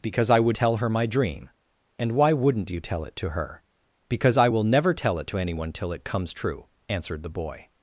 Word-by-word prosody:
"Because 115 +2 0
I 115 -1 +8
would 115 -1 +3
tell 115 0 +2
her 115 +1 -1
my 115 +1 +1
dream." 115 - -2 0.5
"And 115 -1 -2
why 150 +5 +5
wouldn't 130 - +1
you 85 -1 -5
tell 80 -1 -6
it - - -16
to - - -4
her?" - - -7 0.5
"Because 120 0 +3
I 120 -1 +7
will 115 -2 +2
never 140 +11 +4
tell 115 - -1
it - - -9
to 100 - -5
anyone 80 -3 -4
till 85 -1 -5
it - - -10
comes 90 -4 -3
true," - - -6 0.2
answered 80 -1 -4
the 85 - -8
boy. 80 -1 -9
115 Hz, 230 wpm, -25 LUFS, 85-120 Hz, 0.5 s, I